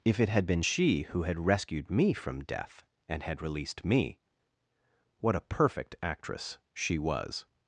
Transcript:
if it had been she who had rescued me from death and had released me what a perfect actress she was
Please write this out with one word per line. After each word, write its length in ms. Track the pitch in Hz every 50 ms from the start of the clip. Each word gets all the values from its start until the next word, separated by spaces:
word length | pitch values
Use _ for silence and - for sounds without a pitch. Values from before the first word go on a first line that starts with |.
| _
if 160 | 110 104 117
it 100 | 117 98
had 180 | 107 107 92
been 160 | 87 90 85
she 420 | 82 - - - 185 160 87 73
who 200 | 73 - - 90
had 240 | 85 90 85 82 82
rescued 440 | 92 98 101 - - 82 76 76 -
me 220 | 87 117 185 208
from 320 | - - - - 65 69 69
death 400 | - 60 - - - - - _ _ _ _ _ -
and 140 | 80 78
had 180 | - 80 80 -
released 420 | 80 78 76 76 71 - - -
me 360 | - 87 113 135 82 60 - _ _ _ _ _ _ _ _ _ _ _ _ _ _ _ _ _ _ _ _ _
what 160 | - 113 101
a 60 | 85
perfect 560 | - _ - - 156 139 - - 62 _ - _
actress 560 | - 87 76 _ - - - - - - - _ _ _
she 260 | _ - - - 85 78
was 460 | 73 78 73 55 50 50 - - - _ _ _ _